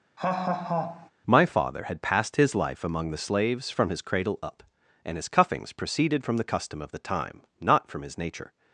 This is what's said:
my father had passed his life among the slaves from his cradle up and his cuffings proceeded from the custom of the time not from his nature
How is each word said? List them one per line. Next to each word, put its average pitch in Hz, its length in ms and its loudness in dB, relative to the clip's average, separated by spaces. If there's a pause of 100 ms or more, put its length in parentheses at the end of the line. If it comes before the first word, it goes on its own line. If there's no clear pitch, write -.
(1300)
my 135 180 8
father 69 380 0
had 87 200 -6
passed 104 320 0
his 147 180 4
life 76 300 -2
among 82 260 -2
the 78 80 -4
slaves 113 540 0
from 104 180 2
his 82 140 -4
cradle 95 400 -2
up - 200 -10 (400)
and 82 140 -6
his 76 120 -8
cuffings - 440 2
proceeded 147 500 0
from 117 140 0
the 113 60 0
custom - 380 -4
of 71 100 -10
the - 80 -10
time - 420 -4 (180)
not 131 300 4
from - 140 -8
his 139 140 -12
nature - 360 -8 (200)